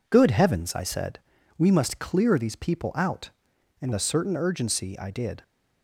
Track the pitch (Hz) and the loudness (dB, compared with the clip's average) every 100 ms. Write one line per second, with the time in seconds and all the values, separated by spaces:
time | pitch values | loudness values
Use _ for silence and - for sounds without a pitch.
0 | _ 233 247 104 185 92 82 - 95 92 | _ 6 6 6 4 2 -4 -6 -6 -6
1 | 95 - _ _ _ - 175 180 123 - | -6 -10 _ _ _ 0 4 4 2 -6
2 | - 180 233 160 113 - - 175 - - | -4 0 2 2 -2 -6 -6 -4 -4 -4
3 | 180 - - _ _ _ _ _ 135 104 | -4 -4 -14 _ _ _ _ _ -4 -4
4 | - 151 170 160 175 170 113 - 95 98 | -2 -2 -2 -2 -2 -2 -4 -4 -6 -10
5 | 95 98 117 87 _ _ _ _ | -10 -6 -6 -8 _ _ _ _